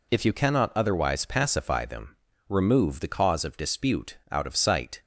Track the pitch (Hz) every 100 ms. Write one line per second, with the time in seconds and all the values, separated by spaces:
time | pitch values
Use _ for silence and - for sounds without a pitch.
0 | _ - 110 - 143 143 113 110 110 90
1 | 69 69 - 127 139 - - 62 58 58
2 | 53 _ _ _ _ 98 95 131 85 69
3 | 82 - 95 82 78 - 76 - 135 82
4 | - - _ 71 71 - - 82 58 -